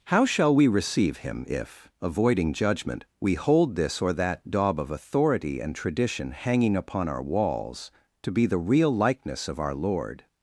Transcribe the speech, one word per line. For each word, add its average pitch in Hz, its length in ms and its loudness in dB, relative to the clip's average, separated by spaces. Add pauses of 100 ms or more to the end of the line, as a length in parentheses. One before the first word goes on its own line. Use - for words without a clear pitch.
How 214 200 4
shall 151 280 2
we 143 140 6
receive 98 500 2
him 60 300 -8
if, - 420 -8 (120)
avoiding 92 520 2
judgment, - 520 -2 (160)
we 98 140 2
hold 143 400 2
this 76 260 -2
or 92 120 0
that 90 360 -4
daub 98 300 0
of 71 120 -6
authority 80 680 -2
and 73 160 -6
tradition 87 560 -4
hanging 120 440 2
upon 92 320 -2
our 65 140 -4
walls 69 720 -4 (320)
to 107 80 -4
be 113 140 4
the 95 120 0
real 135 340 2
likeness 104 560 -2
of 73 120 -6
our 71 160 -2
Lord? 73 480 -4 (200)